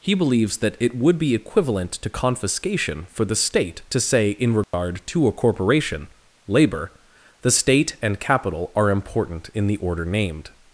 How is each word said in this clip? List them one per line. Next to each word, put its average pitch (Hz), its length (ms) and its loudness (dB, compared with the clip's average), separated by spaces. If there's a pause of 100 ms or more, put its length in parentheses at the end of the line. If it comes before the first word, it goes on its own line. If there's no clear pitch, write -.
He 196 120 2
believes 127 420 2
that 107 220 -2
it 120 180 0
would 156 220 2
be 147 160 0
equivalent 110 560 -2
to - 180 -8
confiscation 123 960 -4
for - 180 -4
the 107 120 -2
State - 540 -2
to 127 100 -2
say 110 300 2
'in 117 240 0
regard 90 540 -2
to 156 200 2
a 101 40 4
corporation, 107 760 0 (400)
labor, 98 500 2 (440)
the 127 100 2
State - 500 2
and 101 160 -2
capital 90 560 -2
are 107 160 4
important 95 640 -2
in 101 140 0
the 104 80 0
order 85 300 -4
named.' 87 460 -4 (220)